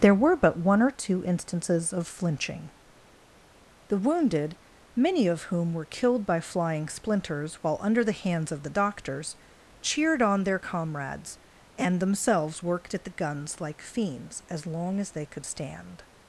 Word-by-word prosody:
There 200 -2 +11
were 305 - +6
but 165 - +5
one 200 +5 +5
or 250 - +7
two 190 -9 -2
instances 175 -1 0
of 175 -2 -2
flinching; 165 -8 -3 1.2
the 205 - +1
wounded, 205 - +2 0.4
many 275 - +4
of 170 -2 0
whom 170 -1 0
were 160 -2 -5
killed 245 +5 +1
by 170 -4 +2
flying 160 -3 -2
splinters 165 -8 -3
while 155 -2 0
under 220 +5 +4
the 220 -3 -1
hands 165 -5 -1
of 150 -3 -6
the 150 - -7
doctors, 200 -8 -2 0.4
cheered 315 -3 +3
on 200 -2 +4
their 190 -1 +2
comrades, 160 -6 -5 0.4
and 180 0 +2
themselves 180 -4 +2
worked 175 +2 -3
at 195 - -4
the 200 - -9
guns 150 -3 -5
like 150 -3 -8
fiends 185 - -5
as 165 -1 -7
long 175 +4 -3
as 200 - -5
they 155 -1 -6
could 145 -1 -11
stand. 90 - -9
175 Hz, 160 wpm, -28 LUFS, 160-200 Hz, 1.2 s, There